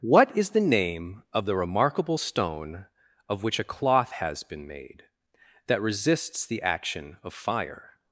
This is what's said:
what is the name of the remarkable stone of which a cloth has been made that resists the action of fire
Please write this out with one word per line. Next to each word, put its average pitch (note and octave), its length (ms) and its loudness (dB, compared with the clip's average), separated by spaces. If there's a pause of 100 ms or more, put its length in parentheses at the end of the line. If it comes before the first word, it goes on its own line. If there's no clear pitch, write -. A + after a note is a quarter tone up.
what F3 340 6
is G#3 140 2
the G#3 220 2
name F2 500 0 (100)
of G#2 140 0
the G2+ 100 0
remarkable B2+ 600 0
stone E2 720 -4 (420)
of G2+ 160 -4
which A2 160 -2
a A2 60 -4
cloth C3 480 2
has D2+ 320 -6
been D2 240 -12
made C#2+ 380 -16 (600)
that A2+ 160 2
resists A2 640 0
the A2+ 160 -6
action E2+ 640 -4
of F2+ 100 -12
fire - 640 -6 (140)